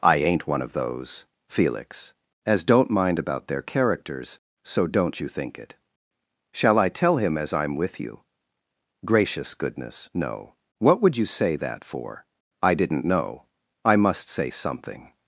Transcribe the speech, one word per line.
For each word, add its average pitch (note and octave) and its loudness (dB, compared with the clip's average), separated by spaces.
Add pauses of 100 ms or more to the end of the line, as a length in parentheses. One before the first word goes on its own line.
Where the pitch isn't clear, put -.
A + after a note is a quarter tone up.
I E2 6
ain't D#2 0
one C#2 -2
of B1+ -10
those, B1+ -6 (220)
Felix, - -2 (300)
as G#2 2
don't B2 6
mind F#2 2
about C#2+ -4
their C#2 -4
characters, E2 -4 (240)
so - 0
don't F2+ 0
you D2 -6
think B1+ -10
it. - -18 (760)
Shall A2 4
I F#2 4
tell F3 2
him F2 0
as D2+ -4
I'm D2+ -2
with E2 -4
you?" A1 -10 (840)
"Gracious G#2 2
goodness, A#1+ -8
no! A1+ -6 (240)
What F3 4
would E3 2
you A2+ 0
say F#2 -2
that B1 -8
for?" A1 -12 (380)
"I F#2 4
didn't D#2+ 0
know. D2+ -2 (380)
I G#2+ 6
must G2+ 2
say C2 -4
something." A#1+ -10 (160)